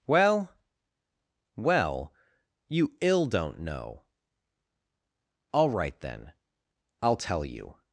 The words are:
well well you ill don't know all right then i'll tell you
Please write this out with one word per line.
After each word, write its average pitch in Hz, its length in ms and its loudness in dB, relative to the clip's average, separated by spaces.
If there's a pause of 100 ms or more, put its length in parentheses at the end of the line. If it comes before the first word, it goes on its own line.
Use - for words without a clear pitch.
well 196 460 2 (1000)
well 104 580 0 (540)
you 160 340 2
ill 180 240 4
don't 85 340 -2
know 69 440 -10 (1500)
all 151 200 4
right 85 280 -2
then 60 340 -12 (680)
i'll 117 160 2
tell 82 260 -4
you 57 360 -12 (140)